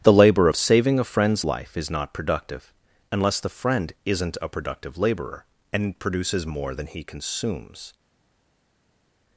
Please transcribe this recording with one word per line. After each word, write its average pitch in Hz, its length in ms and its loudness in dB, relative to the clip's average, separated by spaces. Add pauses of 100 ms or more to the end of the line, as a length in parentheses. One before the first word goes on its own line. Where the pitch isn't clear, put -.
The 107 100 8
labor 101 360 8
of 78 80 4
saving 117 420 2
a 127 60 0
friend's 107 420 0
life 65 320 -6
is 78 140 -6
not 76 240 -4
productive, 76 580 -6 (400)
unless 101 300 0
the - 80 -8
friend 117 460 -4 (100)
isn't 87 380 -2
a 80 60 -8
productive 71 500 -10
laborer, 90 480 -4 (260)
and 101 260 -2
produces 92 480 -4
more 71 280 -6
than 76 120 -8
he 80 160 -12
consumes. 71 920 -10 (1400)